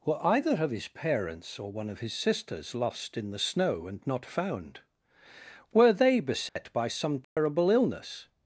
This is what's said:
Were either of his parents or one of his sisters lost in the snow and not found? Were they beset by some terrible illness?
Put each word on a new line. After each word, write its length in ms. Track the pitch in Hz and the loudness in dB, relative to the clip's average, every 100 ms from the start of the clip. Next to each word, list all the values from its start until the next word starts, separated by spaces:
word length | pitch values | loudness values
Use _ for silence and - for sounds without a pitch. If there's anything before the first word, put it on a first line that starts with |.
Were 220 | - 151 | -2 0
either 300 | 160 240 320 185 | 2 2 2 0
of 80 | 156 | 0
his 160 | 107 - | -2 -8
parents 720 | - 160 127 87 82 - - | -6 -2 0 -2 -6 -12 -10
or 120 | 101 | -8
one 160 | 104 104 | -6 -8
of 120 | 98 | -6
his 140 | 113 | -8
sisters 600 | - 220 214 - 85 - | -2 0 -2 -4 -10 -8
lost 440 | 120 120 - - - | -2 -2 -4 -10 -8
in 120 | 104 | -8
the 100 | 101 | -4
snow 460 | - 180 185 90 | -4 0 0 0
and 200 | 87 98 - | -6 -8 -4
not 180 | 127 | -4
found? 540 | - - 190 113 76 - _ _ _ _ - - - - _ | -4 -4 -4 -6 -8 -18 _ _ _ _ -20 -20 -20 -20 _
Were 200 | 214 240 | 8 8
they 260 | 202 262 254 | 8 4 4
beset 540 | 131 - - - - | 0 -4 -4 -10 -6
by 140 | 120 117 | -4 -4
some 320 | - 156 139 | -2 -2 -2
terrible 500 | - - 156 151 175 | -2 0 0 2 4
illness? 580 | 233 160 90 - - - _ | 4 4 -2 -10 -16 -18 _